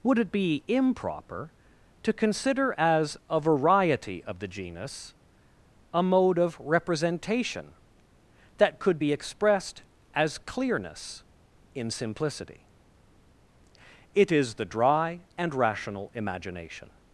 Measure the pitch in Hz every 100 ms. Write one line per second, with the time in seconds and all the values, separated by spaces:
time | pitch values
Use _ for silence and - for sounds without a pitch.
0 | 240 233 202 202 185 147 - 247 262 -
1 | 90 - - 87 151 _ _ - _ _
2 | - - 220 202 269 262 269 - 165 160
3 | 151 - - 160 151 147 151 196 180 131
4 | - 90 113 90 98 98 90 85 113 -
5 | - _ _ _ _ _ _ _ _ 170
6 | 185 185 185 170 175 - 131 165 175 160
7 | 170 170 - 240 226 - 73 - - _
8 | _ _ _ _ - - - - 202 160
9 | 147 143 - - 208 196 - - - _
10 | _ - 156 - - - 262 170 87 76
11 | - - - _ _ _ - 135 113 -
12 | 113 107 151 - - - _ _ _ _
13 | _ _ _ _ _ _ - _ - -
14 | - 196 196 156 123 107 101 110 127 151
15 | 165 170 - - 175 135 113 101 - 98
16 | 101 120 104 92 98 90 82 - - -
17 | _